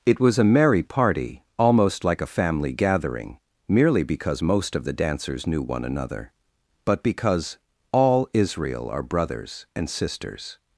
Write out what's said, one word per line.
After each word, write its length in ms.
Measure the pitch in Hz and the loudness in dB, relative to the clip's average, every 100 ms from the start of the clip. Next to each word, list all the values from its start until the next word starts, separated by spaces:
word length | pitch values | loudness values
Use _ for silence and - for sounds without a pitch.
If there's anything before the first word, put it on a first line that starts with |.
It 160 | - 113 | 2 4
was 200 | 127 113 | 4 6
a 40 | |
merry 380 | 104 131 151 98 | 6 6 6 2
party, 600 | - - 117 73 60 60 _ - | 0 0 0 0 -6 -12 _ 2
almost 440 | 117 117 98 - | 4 6 4 2
like 180 | 90 85 | -2 -2
a 40 | |
family 480 | 76 - 87 78 71 | -4 -2 0 0 -2
gathering, 640 | 64 98 92 73 60 55 - _ _ - | -2 0 0 -2 -6 -10 -16 _ _ 0
merely 320 | 107 156 117 | 2 4 2
because 400 | 69 78 - 69 | 0 -2 -2 -2
most 360 | 82 101 - 76 | 0 0 -2 -6
of 80 | |
the 80 | 65 | -6
dancers 520 | 65 82 73 - 64 73 | -4 -2 -2 -6 -6 -4
knew 140 | 80 | -4
one 220 | 62 62 | -4 -6
another, 480 | 62 69 64 53 55 _ _ _ _ _ | -4 -6 -6 -10 -12 _ _ _ _ _
but 180 | - 101 | -2 0
because 540 | 120 - 113 90 82 - _ _ _ | 0 0 0 0 -2 -14 _ _ _
"all 380 | 127 135 127 131 | 2 4 2 2
Israel 540 | 110 98 - 71 62 60 | 0 0 -2 -6 -4 -6
are 140 | 67 | -6
brothers" 600 | 64 85 82 57 - - - | -2 -2 0 -4 -10 -16 -10
and 140 | - 82 | -6 -6
sisters. 720 | - 85 - 50 50 - - _ | -4 -6 -6 -10 -10 -16 -20 _